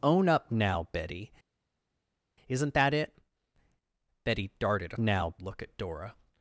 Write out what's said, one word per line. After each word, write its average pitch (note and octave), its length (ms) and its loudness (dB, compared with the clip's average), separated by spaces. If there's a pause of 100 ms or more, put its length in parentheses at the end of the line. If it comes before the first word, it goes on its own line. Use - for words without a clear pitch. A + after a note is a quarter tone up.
Own F3 260 4
up - 220 0
now, F#2+ 400 2
Betty. E2 400 -8 (1160)
Isn't C3+ 260 -2
that C#3 200 4
it?" D3+ 220 -2 (1080)
Betty G#2+ 360 -2
darted G2 340 0
a - 40 -6
now G2 440 0
look F#2 200 -10
at - 160 -14
Dora. F2 380 -10 (260)